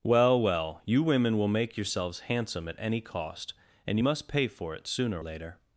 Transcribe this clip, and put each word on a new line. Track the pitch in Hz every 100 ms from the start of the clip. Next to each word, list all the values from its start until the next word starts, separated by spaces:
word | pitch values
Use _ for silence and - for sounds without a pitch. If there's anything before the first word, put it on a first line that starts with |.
Well, | 113 117 123 127
well, | 107 85 80 78
you | - 123
women | 160 135 117 110
will | 104
make | 107 117 -
yourselves | 101 101 90 87
handsome | - 120 113 - 82
at | -
any | 110 113
cost, | - 90 78 - - - _ _
and | - 104
you |
must | 127 151 -
pay | 143 127
for | - 85
it | 80 -
sooner | - 123 90
later. | 80 80 82 - _